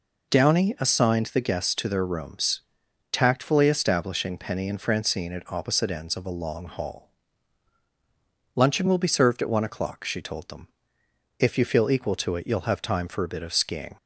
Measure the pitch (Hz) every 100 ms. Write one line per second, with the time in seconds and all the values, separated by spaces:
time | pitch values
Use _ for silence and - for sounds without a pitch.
0 | _ _ _ 135 143 165 190 - 131 -
1 | 117 113 110 131 113 90 - - 104 98
2 | 92 85 71 - - - _ _ _ _
3 | _ - 127 127 - 151 143 151 - 87
4 | 95 90 95 87 - 92 95 101 - 107
5 | 107 101 87 87 - 90 101 - 104 82
6 | 82 - 92 87 82 78 82 - 76 -
7 | _ _ _ _ _ _ _ _ _ _
8 | _ _ _ _ _ - 131 - 190 185
9 | 180 - 127 120 - 110 107 - 76 -
10 | - 90 - 78 - 71 71 _ _ _
11 | _ _ _ _ 123 - 120 127 110 135
12 | - 92 - 87 - 104 117 98 - 95
13 | 87 - 87 85 85 - - 82 71 -